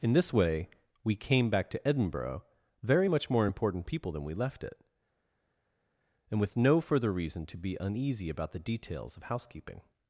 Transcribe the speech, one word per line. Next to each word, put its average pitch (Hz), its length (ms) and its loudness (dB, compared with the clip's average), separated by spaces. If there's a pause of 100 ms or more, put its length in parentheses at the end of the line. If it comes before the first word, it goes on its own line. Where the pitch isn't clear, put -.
In 117 120 2
this 175 200 2
way 85 340 2 (360)
we 110 120 2
came 123 360 2
back 98 180 0
to - 180 -4
Edinburgh 80 560 0 (380)
very 156 260 4
much 170 240 0
more 113 180 4
important 92 420 0
people 123 260 -6
than 76 120 -6
we 78 100 -6
left 123 280 -4
it, - 160 -10 (1500)
and 107 80 0
with 104 160 0
no 135 240 6
further 127 340 2
reason 82 360 -4
to 90 100 -12
be 90 220 -4
uneasy 104 500 -4
about 78 220 -6
the 90 80 -8
details 82 560 -6
of 76 80 -18
housekeeping. - 580 -10 (280)